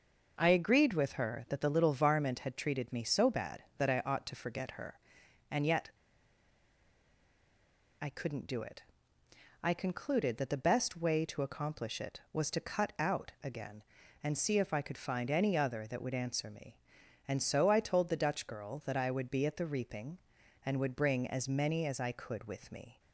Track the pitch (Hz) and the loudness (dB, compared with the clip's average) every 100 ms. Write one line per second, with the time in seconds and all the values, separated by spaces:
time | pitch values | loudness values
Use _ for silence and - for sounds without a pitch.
0 | _ _ _ - 170 180 170 262 294 170 | _ _ _ 2 6 6 6 6 6 4
1 | 139 - 113 117 117 139 147 156 165 131 | 0 0 -2 -2 -4 0 2 6 4 6
2 | 147 151 139 123 135 - 156 131 120 120 | 4 4 0 -2 -6 -4 -2 -2 -2 -4
3 | 110 - 247 165 85 - - - 139 127 | 0 4 4 2 -4 -8 -16 -2 0 0
4 | - 139 - - 123 110 131 - - - | 0 -4 -4 -10 -8 -6 -8 -8 -12 -12
5 | _ - - _ _ 143 147 160 - _ | _ -20 -20 _ _ 0 2 0 -2 _
6 | _ _ _ _ _ _ _ _ _ _ | _ _ _ _ _ _ _ _ _ _
7 | _ _ _ _ _ _ _ _ _ _ | _ _ _ _ _ _ _ _ _ _
8 | 147 - 165 143 - 123 110 - - _ | -10 -6 -4 -4 -4 -6 -6 -12 -20 _
9 | _ _ _ - - - 170 175 185 - | _ _ _ -20 -20 -6 -4 -2 -4 -4
10 | - 269 131 113 135 139 - 240 - 165 | 0 0 0 -2 -2 2 4 4 2 -2
11 | 170 160 160 - 139 - 151 151 113 - | 2 2 0 -2 -4 -4 -6 -4 -6 -6
12 | - - _ 156 151 160 - - 208 - | -8 -10 _ -4 -2 -2 -4 -4 -4 -2
13 | 160 180 - - 143 117 104 107 - - | -2 -2 -4 -10 -8 -8 -12 -14 -20 -20
14 | - - 147 147 - 208 190 151 - 135 | -20 -6 -2 -2 2 2 2 0 -2 -8
15 | - 123 123 151 208 170 135 113 107 127 | -4 -2 0 2 4 4 2 -2 -6 -6
16 | 127 127 123 - 110 107 - - _ - | -4 -2 -2 -4 -8 -14 -18 -20 _ -20
17 | - - - 135 - 143 180 214 220 180 | -20 -18 -4 -2 2 4 6 4 4 2
18 | 170 151 147 - - 107 104 139 - 131 | 2 0 0 -2 -8 -8 -8 -6 -4 -2
19 | 127 131 127 135 147 - 165 143 120 107 | 0 -2 -2 0 0 -2 -4 -2 -4 -8
20 | 123 180 _ _ - _ - 135 135 127 | -10 -12 _ _ -20 _ -2 0 0 2
21 | 147 127 123 127 127 135 147 165 156 131 | 2 2 0 -2 -2 0 2 0 -2 -2
22 | 123 - - 110 113 98 - - - - | -4 -6 -6 -6 -6 -10 -10 -14 -14 -20
23 | _ | _